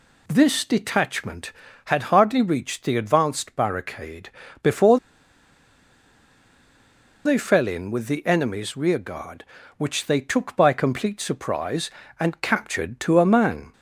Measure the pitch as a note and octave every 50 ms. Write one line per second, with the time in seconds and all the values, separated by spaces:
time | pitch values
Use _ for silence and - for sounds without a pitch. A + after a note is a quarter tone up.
0 | _ _ _ _ _ - D3+ A#3 D4+ D4 - - - _ C4 - - - - G#3
1 | D#3+ - - - - F#2 D#2+ E2+ - - - - - - - - _ - D3+ D3
2 | - - F3 F#3+ A3 G#3+ B3 C4 A#3 F3+ D#3 B2 - - - - - D#3 B2 A#2
3 | A2 G#2 D3 D#3 D#3+ D3+ C#3+ - - - _ - A#2 G#2 F#2 F2+ - - - -
4 | D#2+ D#2+ D#2+ E2+ F#2 - _ - - - - _ - D3+ - - G3 G#3 A#3+ B3+
5 | _ _ _ _ _ _ _ _ _ _ _ _ _ _ _ _ _ _ _ _
6 | _ _ _ _ _ _ _ _ _ _ _ _ _ _ _ _ _ _ _ _
7 | _ _ _ _ _ D4 C#4+ A#3 - - G#3 F3 B2+ G#2 F2 E2+ F#2 G2 A2+ B2
8 | A2+ A2 D3 D3+ - E3+ F3 E3+ D3 A2+ G2 G#2 G#2 - - C3 D3 F3 F3 B2
9 | F#2 - F2 D2 D2+ F2 E2 E2 - _ - - - - _ _ D3+ C#3+ - -
10 | - - D3+ C#3 C3+ - - B3+ - - - - E3 D3 C3 - - C3+ B2+ -
11 | - G#3 G3+ - - - C#3+ - - - F#2+ D2+ E2 F2+ A#2+ E3 - - - -
12 | - - - _ E3 E3+ E3 _ - - A3 - - - - - E2 F2 A#2+ _
13 | - - D#3+ E3+ F3 F#3 G#3+ A#3+ A3+ C#3 E2+ D2 C#2 D2 _ _